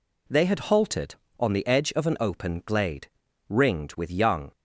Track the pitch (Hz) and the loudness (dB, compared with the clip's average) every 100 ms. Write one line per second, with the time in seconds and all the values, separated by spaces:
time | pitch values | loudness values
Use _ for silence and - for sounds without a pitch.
0 | _ _ _ 135 180 202 - 214 220 - | _ _ _ 0 2 0 2 2 2 -4
1 | 73 - _ - 113 98 - 131 151 - | -6 -12 _ -2 0 0 2 2 2 -2
2 | 156 156 110 85 90 85 - 107 95 71 | -2 0 -2 -2 -4 -4 -2 0 0 -4
3 | - _ _ _ _ 104 139 82 73 - | -14 _ _ _ _ 2 2 0 -6 -8
4 | 85 90 110 85 69 _ | -6 0 2 0 -6 _